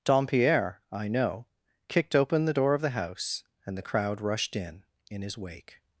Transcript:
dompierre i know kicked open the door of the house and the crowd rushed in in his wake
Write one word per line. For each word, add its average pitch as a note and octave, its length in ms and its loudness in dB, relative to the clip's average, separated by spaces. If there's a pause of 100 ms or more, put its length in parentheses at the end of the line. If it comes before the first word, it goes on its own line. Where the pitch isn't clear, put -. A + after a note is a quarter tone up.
dompierre C3 760 2 (100)
i G#2 160 -6
know A2 380 -2 (420)
kicked - 280 0
open D#3 300 4
the D#3+ 80 0
door C#3 200 4
of C#3+ 80 0
the D3+ 100 -2
house F2+ 520 -6 (220)
and F#2+ 120 -6
the F#2+ 100 -10
crowd G#2 320 0
rushed G#2+ 360 -2
in F2+ 280 -8 (280)
in G#2 100 -8
his G2 160 -8
wake F2+ 440 -14 (200)